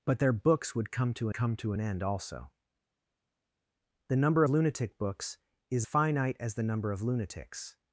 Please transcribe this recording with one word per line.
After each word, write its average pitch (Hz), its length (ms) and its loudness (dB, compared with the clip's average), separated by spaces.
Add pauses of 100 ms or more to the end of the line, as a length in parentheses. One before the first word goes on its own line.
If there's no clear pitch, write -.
But 131 120 2
their 131 160 4
books 151 400 2
would 110 180 -2
come 123 240 0
to 113 180 -2
come 117 260 0
to 107 140 -2
an 101 80 -2
end, 101 220 -2
also. 95 480 -4 (1600)
The 131 80 2
number 156 320 6
lunatic 143 500 0
books - 400 -6 (320)
is 120 160 0
finite 143 580 0
as 117 140 -6
the 117 100 -4
number 110 300 0
of 95 80 -4
lunatics." 113 800 -6 (140)